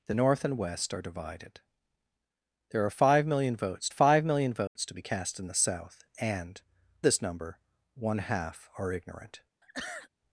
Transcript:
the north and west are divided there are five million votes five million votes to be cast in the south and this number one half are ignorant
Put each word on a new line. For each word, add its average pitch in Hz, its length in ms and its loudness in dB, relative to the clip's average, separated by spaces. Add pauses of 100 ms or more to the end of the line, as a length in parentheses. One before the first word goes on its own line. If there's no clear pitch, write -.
the 120 80 -2
north 131 320 4
and 139 120 0
west 87 360 -4
are 92 80 -4
divided 85 580 -10 (1120)
there 107 140 0
are 101 60 2
five 143 360 6
million 139 300 0
votes 98 340 -6
five 151 340 6
million 143 280 2
votes - 300 -4
to - 100 -12
be 92 80 -10
cast - 380 -6
in 92 80 -8
the 92 60 -12
south 87 500 -4 (160)
and 95 420 -4 (400)
this 139 200 4
number 87 380 -6 (340)
one 110 260 -2
half 92 580 -4
are 92 160 -4
ignorant 87 480 -12 (920)